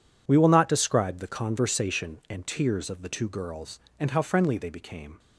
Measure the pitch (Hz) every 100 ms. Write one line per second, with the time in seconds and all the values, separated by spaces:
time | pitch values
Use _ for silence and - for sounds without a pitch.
0 | _ _ - 143 160 165 156 147 - 123
1 | 95 90 92 - 110 113 120 - 101 -
2 | 85 78 _ 95 - - 139 98 85 90
3 | 90 - 110 95 87 80 78 - _ _
4 | 151 147 151 185 175 107 87 80 - 85
5 | 73 76 _